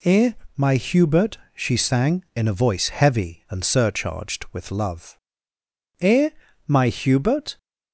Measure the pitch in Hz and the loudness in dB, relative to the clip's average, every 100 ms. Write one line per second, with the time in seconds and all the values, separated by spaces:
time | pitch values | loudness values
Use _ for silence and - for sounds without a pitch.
0 | 175 196 247 - - - 139 135 - 180 | 4 4 2 -2 -14 -2 0 0 2 2
1 | 170 160 214 - _ - - 120 - 123 | 4 2 0 -4 _ -12 -4 -2 0 0
2 | 135 180 _ - 110 92 123 92 - - | 0 -2 _ -4 -2 0 0 0 -6 2
3 | 143 117 87 80 _ 92 - 135 113 - | 2 2 -6 -10 _ -8 -2 0 0 -2
4 | 95 82 90 - - 95 - 98 104 82 | -8 -10 -10 -12 -10 -12 -8 -6 -6 -8
5 | - _ _ _ _ _ _ _ _ _ | -16 _ _ _ _ _ _ _ _ _
6 | 185 240 302 - _ _ - 143 123 - | 2 2 0 -4 _ _ 0 2 2 0
7 | 135 135 156 285 - - _ _ _ | 0 2 2 -2 -4 -16 _ _ _